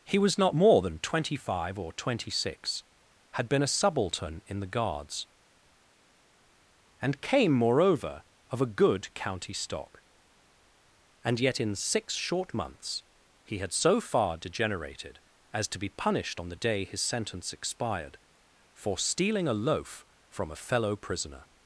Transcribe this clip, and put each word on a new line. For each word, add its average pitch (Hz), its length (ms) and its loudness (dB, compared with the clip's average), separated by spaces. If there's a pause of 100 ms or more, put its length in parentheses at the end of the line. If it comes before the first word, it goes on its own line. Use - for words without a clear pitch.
He - 140 0
was 202 200 4
not 190 180 4
more 170 280 8
than 82 180 -4
twenty - 480 -4
five 92 320 -2
or 82 140 -6
twenty - 540 -4
six, - 360 -6 (500)
had 120 160 -2
been 139 140 4
a 139 40 2
subaltern 85 800 0
in 98 120 -6
the, 101 80 -4
Guards, 90 600 -4 (1700)
and 139 220 -2
came, 247 300 4
moreover, 120 720 4 (280)
of 120 120 0
a 120 100 0
good 104 420 2
county 95 400 -8
stock; - 480 -8 (1200)
and 120 160 0
yet 127 200 0
in 104 160 -2
six - 380 -4
short - 400 -4
months - 500 -6 (400)
he 107 140 -8
had 92 140 -4
so 202 280 4
far 95 380 0
degenerated 87 800 -4 (340)
as - 140 -2
to - 100 -8
be 98 100 -4
punished - 520 -2
on 87 100 -8
the 87 80 -8
day 101 300 0
his 98 180 -6
sentence 107 500 -6
expired 92 680 -6 (540)
for 98 240 -4
stealing 190 520 0
a 120 60 2
loaf 107 520 -2 (220)
from 87 220 -4
a 78 60 -10
fellow 107 400 0
prisoner. 78 500 -8 (200)